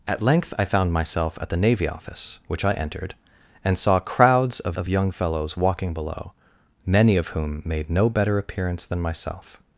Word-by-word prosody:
At - - -2
length 165 +6 +2
I 100 - +2
found 95 -2 +1
myself 80 0 -1
at - - -7
the 85 - -2
Navy 115 +3 +3
Office, - - -6
which - - -5
I - - +3
entered, 90 +4 -7 0.5
and 95 -1 +1
saw 95 -2 +5
crowds 125 +5 +4
of 90 0 -5
of 90 +2 -6
young 95 0 +1
fellows 80 -2 -3
walking 90 -1 -1
below, 80 0 -8 0.5
many 100 +2 +5
of 85 - -1
whom 75 -1 -5
made 80 -2 -5
no 95 +7 +3
better 105 -2 +1
appearance 90 -3 -4
than 90 -1 -5
myself. 80 -1 -3
90 Hz, 185 wpm, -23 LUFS, 80-100 Hz, 0.5 s, saw